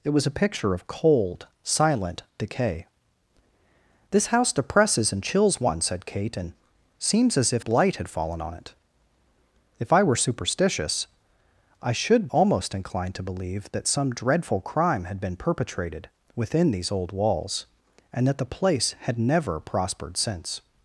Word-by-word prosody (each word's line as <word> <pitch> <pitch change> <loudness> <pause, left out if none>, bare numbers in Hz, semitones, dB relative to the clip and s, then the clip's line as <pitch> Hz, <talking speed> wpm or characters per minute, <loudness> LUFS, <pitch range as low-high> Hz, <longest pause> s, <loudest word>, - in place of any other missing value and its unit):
It 145 - -2
was 145 -2 +3
a 145 +5 -3
picture 200 - +1
of 90 +1 -8
cold, 150 - +2
silent 130 - +1 0.2
decay. - - -4 1.2
'This 205 +1 +3
house 245 +1 +4
depresses 200 - +3
and 100 - -3
chills 190 - +3
one,' 80 -9 0
said 90 +1 -1
Kate, 110 +4 -5
'and 90 -3 -8 0.4
seems 235 +3 +3
as 125 -4 +4
if 120 -1 -1
blight 120 +11 +2
had - - -8
fallen 80 +1 -5
on 85 +1 -8
it. - - -17 1.1
If - - -2
I - - +8
were - - +4
superstitious, - - +1 0.7
I 120 - -1
should 220 - +3
almost 190 - +2
inclined 95 -1 -6
to 95 +1 -8
believe 95 +2 -8
that - - -5
some 140 -4 +2
dreadful 130 - 0
crime 155 - 0
had 95 +1 -9
been 90 -3 -5
perpetrated 95 - -4 0.3
within 155 +8 +2
these 90 -3 -3
old 95 -2 -3
walls, 100 +1 -1 0.5
and 125 +2 +1
that 140 0 0
the 135 - -2
place 155 - +1
had 125 -2 -4
never 120 - +1
prospered 90 -1 -4
since. 100 -9 -2
115 Hz, 155 wpm, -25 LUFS, -, 1.2 s, I